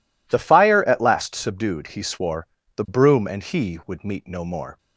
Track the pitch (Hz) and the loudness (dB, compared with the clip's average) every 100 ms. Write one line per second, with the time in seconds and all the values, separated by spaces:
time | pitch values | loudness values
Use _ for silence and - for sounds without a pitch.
0 | _ _ _ 120 - 160 214 208 151 127 | _ _ _ -4 4 6 6 4 2 2
1 | 117 123 - - - 95 110 80 71 104 | 2 0 -2 -8 -8 -4 -4 -4 -8 -10
2 | 95 - 87 80 - _ _ - 104 123 | -10 -6 -6 -6 -10 _ _ -8 -4 4
3 | 143 135 98 98 - 180 101 82 - 87 | 6 6 0 -6 -6 -4 -4 -6 -10 -10
4 | 104 98 - 90 87 85 65 - _ | -8 -8 -8 -10 -8 -8 -10 -16 _